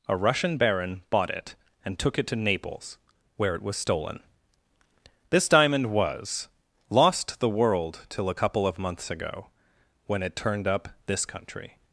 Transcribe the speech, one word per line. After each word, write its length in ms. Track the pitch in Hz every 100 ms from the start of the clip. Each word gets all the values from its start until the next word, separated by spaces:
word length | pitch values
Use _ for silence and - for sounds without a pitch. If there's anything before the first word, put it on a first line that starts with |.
| -
A 100 | 95
Russian 400 | 101 131 180 151
baron 440 | 117 95 90 92 _
bought 200 | 107 87
it 260 | - - - _ _
and 140 | 98 98
took 200 | 143 -
it 100 | 120
to 80 |
Naples, 640 | 117 107 92 - - - - _ _ _ -
where 180 | 101
it 60 | 85
was 160 | 101 -
stolen. 440 | - 87 - - _ _ _ _ _ _ _ _ - _ _
This 180 | 175 -
diamond 380 | 160 147 143 120
was 560 | 104 85 64 - - - _ _ _ _
lost 500 | 110 170 - - -
the 100 | 120
world 560 | 104 117 92 82 - -
till 200 | - 95
a 60 |
couple 340 | 90 107 110 98
of 120 | 90
months 320 | 92 87 -
ago, 360 | 82 - 95 - _ _ _ _ _ -
when 160 | 101
it 120 | 92
turned 320 | - 110 104 98
up 220 | 98 - - -
this 180 | 98
country." 540 | - 87 - - - _ _